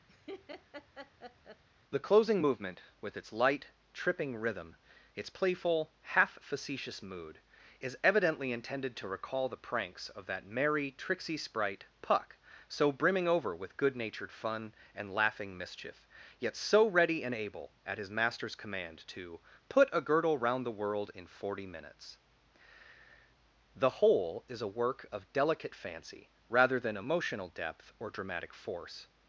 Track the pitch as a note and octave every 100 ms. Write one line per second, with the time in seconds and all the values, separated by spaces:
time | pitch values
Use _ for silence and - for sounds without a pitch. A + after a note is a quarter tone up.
0 | _ _ - F#4 - F4 _ C#4+ _ -
1 | C4+ _ A#3+ _ - A3 _ _ _ C3+
2 | - G#3 A3+ G3+ D3 A#2+ G2 F2 - _
3 | G#2 F#2+ - A2 B2+ C#3+ - _ _ -
4 | F#3 - C#3+ A#2 A2+ F#2+ E2 - _ -
5 | _ - - - F#3 F3+ F3 D#3+ D#3 _
6 | - F#3+ F#3+ - - C#3+ - C#3 - -
7 | G2 F#2 D#2+ D#2 _ - - - C3 C3
8 | F3 G#3 F3 D3+ C3 A#2+ - C3+ C3 A#2
9 | G2+ F#2+ - C3 C3 A#2 - A#2+ F#2 F2+
10 | - G#2+ F#2+ F#2 F#2 A#2 D3 D3+ C#3 -
11 | - F3+ - D#3 - A2+ G2+ G2+ - _
12 | - - - - - - - - D3 C3
13 | D#3+ F#3+ F3 E3+ A#2 E2+ - - C#3 B2
14 | A2 - G2 - A2+ A2 A2 - - -
15 | G2+ G2 G#2+ - G2+ F2+ F2+ - - -
16 | _ - - - A2+ - - G#3 A3 F3
17 | E3+ D#3+ B2 A#2 G#2 E2+ C#2+ _ F#2+ G2
18 | F#2+ G#2+ A#2 - A2+ - A2 G2 E2+ D#2+
19 | - - F2+ E2 - - _ C4+ C#4 E3+
20 | C3+ D#3 D#3+ C#3+ A#2 C3 A#2+ G#2 G#2 G#2
21 | G2+ F#2+ F2 - G2+ G2 G2 E2+ D2 -
22 | - - _ _ _ _ - - - -
23 | - - _ _ _ _ _ - C3 -
24 | G#3 D3 E2+ G#2 - A#2 A2 A2 A#2+ C3+
25 | - G#2 G2 - D3+ D#3 - - F#2 E2
26 | - - - _ _ A#2+ B2+ B2+ A2+ G#2
27 | A2 E3+ - A2 F2+ - E2 - - _
28 | G#2+ - F#2+ F2 E2+ - - F2+ D#2 -
29 | - _